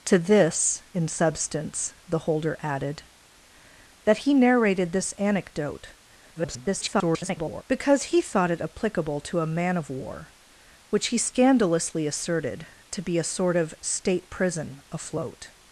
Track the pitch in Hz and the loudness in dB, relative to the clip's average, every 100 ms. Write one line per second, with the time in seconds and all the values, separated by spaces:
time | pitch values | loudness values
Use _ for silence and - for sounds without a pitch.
0 | - 190 170 208 165 - - - - 185 | 4 2 6 6 6 4 -2 -2 -6 -4
1 | 160 - 160 156 - 196 - - - - | -4 0 0 0 -6 -6 -6 -6 -8 -10
2 | - 165 - 156 156 143 156 139 143 151 | -6 -4 0 -2 -2 -4 -6 -4 -6 -8
3 | - _ _ _ _ - - - - - | -14 _ _ _ _ -20 -20 -20 -20 -2
4 | - 214 277 285 247 247 214 190 175 190 | 2 2 4 6 6 6 4 2 0 -2
5 | - - 202 196 - - 147 - - - | -4 -2 0 0 -4 -8 -6 -8 -16 -20
6 | _ - - - 160 120 127 190 - 208 | _ -20 -18 -8 -8 -4 -4 -4 -2 0
7 | 170 165 - 180 160 170 - 254 285 277 | 0 -2 -4 -6 -8 -10 -6 -2 4 2
8 | - 339 - 202 180 170 156 - 214 190 | 4 0 2 0 2 0 -4 -4 -2 -2
9 | 156 143 - 170 160 165 180 180 147 131 | -4 -6 -4 -2 -2 -2 0 -2 -4 -8
10 | - - - - _ - - - - 208 | -8 -12 -14 -20 _ -20 -20 -20 -2 -2
11 | - 240 - - 254 262 190 165 - 165 | 0 -2 0 4 6 6 4 2 0 -4
12 | 147 - - 165 143 101 160 - - - | -4 -4 -2 -2 -4 -8 -14 -20 -14 -10
13 | 175 170 160 - 180 170 160 - - - | -2 -2 -2 -2 2 2 0 -6 -8 -4
14 | - 180 - - 185 160 131 135 - 160 | -2 -2 -4 -2 -2 -2 -10 -12 -12 -12
15 | - 156 127 - - - - | -8 -8 -8 -12 -20 -20 -20